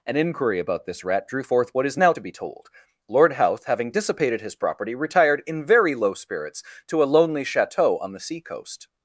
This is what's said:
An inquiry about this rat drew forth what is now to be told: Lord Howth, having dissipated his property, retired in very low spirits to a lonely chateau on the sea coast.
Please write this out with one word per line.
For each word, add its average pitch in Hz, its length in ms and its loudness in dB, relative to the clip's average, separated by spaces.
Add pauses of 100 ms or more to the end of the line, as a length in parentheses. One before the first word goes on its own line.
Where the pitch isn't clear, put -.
An 127 100 -4
inquiry 143 440 0
about 87 260 -2
this - 180 -10
rat 92 240 -2
drew 131 160 -6
forth 123 320 0
what 131 120 0
is 135 120 -4
now 180 140 6
to 123 100 -4
be 95 100 -12
told: - 380 -12 (400)
Lord 139 260 4
Howth, 113 320 0
having 120 260 -2
dissipated 147 500 -2
his 104 140 -10
property, 101 380 -4
retired 147 520 2
in 156 180 -8
very 185 300 4
low 104 200 0
spirits 76 480 -10 (260)
to 156 140 0
a 143 40 4
lonely 156 380 2
chateau 123 540 0
on 95 140 -8
the 95 80 -14
sea 165 220 -12
coast. - 460 -14 (160)